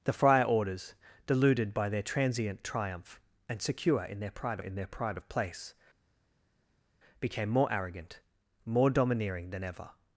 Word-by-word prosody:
The - - +1
friar 135 -2 +7
orders, 100 -6 0 0.3
deluded 130 -6 +4
by 105 -1 +1
their 105 0 -1
transient 115 -4 -1
triumph 95 -5 -6 0.3
and 115 -5 -6
secure - - +1
in 100 - -9
their 105 -1 -6
pride 115 0 -5
in 95 0 -9
their 95 -1 -6
pride - - -5
of - - -12
place, - - -5 1.5
became 105 -1 -3
more 130 +4 +4
arrogant, 90 -5 -5 0.4
more 120 +4 +4
domineering 110 -10 +1
than 95 -1 -7
ever. 90 -2 -10
105 Hz, 150 wpm, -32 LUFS, 95-125 Hz, 1.5 s, friar